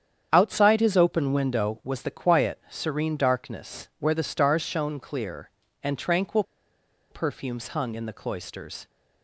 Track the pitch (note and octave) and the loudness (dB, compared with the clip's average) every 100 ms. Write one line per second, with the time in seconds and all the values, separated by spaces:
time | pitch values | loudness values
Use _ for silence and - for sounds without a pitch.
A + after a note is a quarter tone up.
0 | _ _ _ E3 F#3+ - G#3 A3 A3 F3+ | _ _ _ 4 4 4 4 6 4 4
1 | F3 E3+ C#3 C#3 C3+ A#2 G#2 A2 C3 C3 | 4 4 0 0 0 0 0 -2 -6 -6
2 | C#3+ - F3+ E3 A2 D#2 _ - D#3+ D3 | -6 -2 2 4 2 -4 _ -8 -4 -2
3 | D#3 D3+ C3 B2+ - G2 - - - _ | -2 0 0 0 -4 -12 -12 -16 -18 _
4 | D3 D#3+ D3+ - C#3+ D#3+ - E3 D3 D3 | -2 0 -4 0 2 2 -2 -4 -4 -6
5 | - C#3+ G#2 D2+ D2+ _ _ _ C#3+ C#3+ | -8 -6 -4 -8 -14 _ _ _ -6 -4
6 | - F3 G3 A3 - _ _ _ _ _ | -2 -2 0 -2 -2 _ _ _ _ _
7 | _ - D#3 - C3 A#2+ - D#3+ B2 A2+ | _ -6 -6 -4 -6 -6 -6 -4 -4 -4
8 | A2+ - B2 F#2+ - G2 D#2 - - _ | -8 -6 -6 -6 -8 -12 -12 -14 -16 _
9 | _ _ | _ _